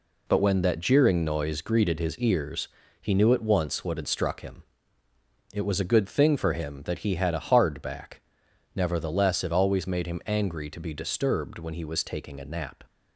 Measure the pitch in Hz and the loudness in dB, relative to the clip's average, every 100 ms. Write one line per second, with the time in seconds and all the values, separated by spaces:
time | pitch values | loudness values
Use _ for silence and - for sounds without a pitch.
0 | _ _ _ 101 98 95 90 85 - 135 | _ _ _ 2 4 2 0 0 2 4
1 | 123 87 80 76 76 73 - 113 92 82 | 6 4 0 0 -2 -4 0 2 2 0
2 | 82 - 120 87 71 69 - _ _ _ | -2 -2 0 0 -2 -8 -10 _ _ _
3 | - 98 110 120 110 101 76 - 92 80 | -2 4 4 4 4 2 2 -4 -4 -4
4 | 73 - 73 - 78 82 - _ _ _ | -6 -4 -4 -4 -12 -14 -20 _ _ _
5 | _ _ _ _ _ 104 98 95 92 113 | _ _ _ _ _ -4 -2 0 4 4
6 | 98 - 151 147 92 82 76 71 76 87 | 4 2 4 4 0 0 -4 -6 -6 -4
7 | 104 87 92 80 - 123 90 71 - 69 | -2 0 0 -2 2 4 4 -2 -8 -10
8 | - - _ _ _ _ _ - 87 85 | -12 -20 _ _ _ _ _ -2 0 0
9 | 78 87 98 87 85 85 98 98 92 90 | -2 2 2 0 0 2 2 0 0 -4
10 | 87 85 - 107 101 80 76 82 80 76 | -2 -6 -4 -2 -2 -4 -8 -8 -8 -6
11 | - - 135 95 71 - 82 80 78 80 | -8 -4 -2 -2 -4 -8 -8 -6 -6 -6
12 | - 78 - 71 71 82 71 - - _ | -4 -8 -8 -12 -8 -6 -8 -12 -20 _
13 | _ | _